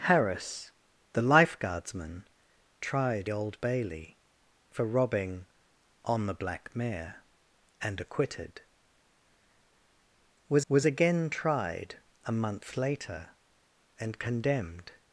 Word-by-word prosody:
Harris, - - +3 0.4
the 115 - +2
lifeguardsman 90 - +4 0.6
tried 125 -7 0
Old 105 0 -4
Bailey 110 -11 -3 0.5
for 120 - -1
robbing 100 -6 0 0.6
"on 115 -3 +1
the 95 - -2
black 90 -4 -7
mare" 115 -9 -5 0.6
and 105 -3 -3
acquitted, - - -4 1.9
was 145 0 +4
was 140 +1 +5
again 165 +2 +4
tried 150 -3 -2 0.3
a 120 - -2
month 110 -2 -3
later, 135 +2 -4 0.6
and 110 -1 -6
condemned. 115 -8 -2
115 Hz, 90 wpm, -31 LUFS, 95-135 Hz, 1.9 s, was